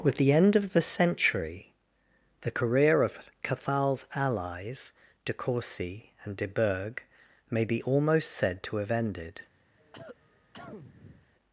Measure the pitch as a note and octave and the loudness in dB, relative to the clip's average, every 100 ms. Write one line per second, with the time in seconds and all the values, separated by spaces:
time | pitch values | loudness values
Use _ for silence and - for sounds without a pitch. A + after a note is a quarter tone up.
0 | D3+ - C#3 D3 G3 G#3 G3+ E3+ D#3+ - | 2 4 4 6 6 4 4 2 2 0
1 | F3 E3 - G#2 D#2+ F2+ - _ _ _ | 0 2 -2 -2 -6 -10 -18 _ _ _
2 | _ _ _ _ A#2+ - A#2+ B2+ D3+ D#3 | _ _ _ _ -6 -2 0 4 4 4
3 | A#2 - - _ - C3+ - C#3 C#3 C3 | 2 -2 -20 _ -6 -4 -2 0 0 -2
4 | - C#3+ C#3 A2 F2+ F2 G2+ C3+ - _ | -4 -2 0 0 -4 -8 -8 -10 -12 _
5 | _ _ - - - B2 - - F2 G2+ | _ _ -8 -4 -2 -2 -4 -6 -8 -8
6 | - _ - G2+ G2 G2 G#2+ F#2+ G2+ B2 | -18 _ -10 -6 -4 2 2 0 -4 -10
7 | - _ _ _ _ A2+ A2 A#2 C3 C#3 | -18 _ _ _ _ -2 0 0 2 2
8 | D3+ D#3+ - - G2+ F2+ - G#2+ G2+ A#2 | 4 2 0 -2 -2 -2 -6 -6 -2 0
9 | A2+ F2 E2 - - _ _ _ _ - | 0 -4 -10 -14 -20 _ _ _ _ -18
10 | E5 - _ _ _ - F5+ F#3+ C3 - | -18 -18 _ _ _ -20 -16 -16 -18 -20
11 | G#2 - _ _ _ | -20 -20 _ _ _